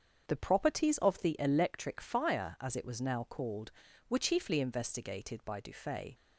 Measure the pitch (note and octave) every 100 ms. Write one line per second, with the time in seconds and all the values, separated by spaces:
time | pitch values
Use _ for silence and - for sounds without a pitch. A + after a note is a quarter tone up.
0 | _ _ - D3+ - F#3+ D#4 - D4+ D4
1 | G3+ - F3 - C#3+ C#3+ - - C#3+ -
2 | - A#3+ D#4 C#3+ F2 - C3 B2 G#2+ A#2
3 | C3 B2 A#2+ - B2 G#2 A2 - - -
4 | _ B3 - E4+ - D#3 B2+ A#2+ A#2 -
5 | G#2 G2 - A2+ - G2+ - - D3+ A2+
6 | G2 B2+ _